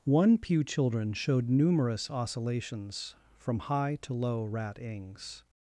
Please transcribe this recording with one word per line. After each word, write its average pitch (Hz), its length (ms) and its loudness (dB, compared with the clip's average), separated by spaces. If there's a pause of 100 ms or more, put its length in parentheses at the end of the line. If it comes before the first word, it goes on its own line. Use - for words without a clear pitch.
One 190 360 6
Pew 160 240 2
children 113 500 0
showed 127 340 0
numerous 131 600 2
oscillations 117 1040 -6 (240)
from 113 220 -2
high 143 420 -2
to - 140 -8
low 120 300 -2
rat 107 340 -6
ings. 104 640 -12 (220)